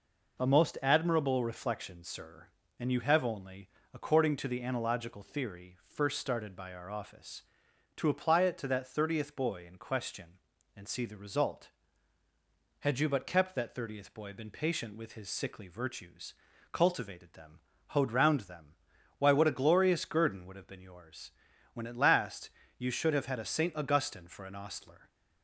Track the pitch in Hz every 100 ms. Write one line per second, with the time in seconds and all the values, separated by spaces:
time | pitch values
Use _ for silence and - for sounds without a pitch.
0 | _ _ _ - 131 139 165 - 135 156
1 | 170 165 139 131 117 - 123 110 - 87
2 | 87 - 82 82 - _ _ _ 123 123
3 | 113 151 127 107 95 95 95 _ _ -
4 | - 156 156 147 131 123 123 123 113 120
5 | 117 101 - 147 120 90 90 90 _ -
6 | 147 - - 120 107 92 92 90 90 104
7 | 98 104 - - _ _ _ _ _ -
8 | 156 143 - 165 185 170 135 131 131 -
9 | 156 160 143 - 127 92 87 90 - 131
10 | - - 85 90 _ _ _ - 101 -
11 | 113 101 101 135 123 - - _ _ _
12 | _ _ _ _ _ _ _ _ 147 127
13 | 151 135 - 180 185 - 117 - 113 107
14 | 98 - 101 101 110 - 160 170 110 104
15 | 113 - 101 - 131 - 95 90 123 -
16 | 87 - - _ _ _ _ - 175 180
17 | 101 87 87 - 80 80 _ _ _ 147
18 | 135 117 151 147 95 85 76 _ _ _
19 | _ _ 143 139 156 135 139 180 185 175
20 | - 160 160 98 90 95 - 95 92 90
21 | 82 - - _ _ _ _ - 113 120
22 | 147 143 104 - - _ _ _ 123 -
23 | 160 147 131 123 107 - 170 156 135 143
24 | - 95 85 - 95 98 101 - - 87
25 | _ _ _ _